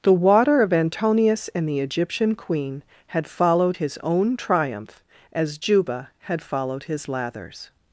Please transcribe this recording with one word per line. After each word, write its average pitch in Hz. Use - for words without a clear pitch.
The 190
water 214
of 190
Antonius 220
and 160
the 143
Egyptian 175
queen 143
had 160
followed 175
his 147
own 196
triumph, 127
as 151
Juba 151
had 175
followed 135
his 151
lather's. 120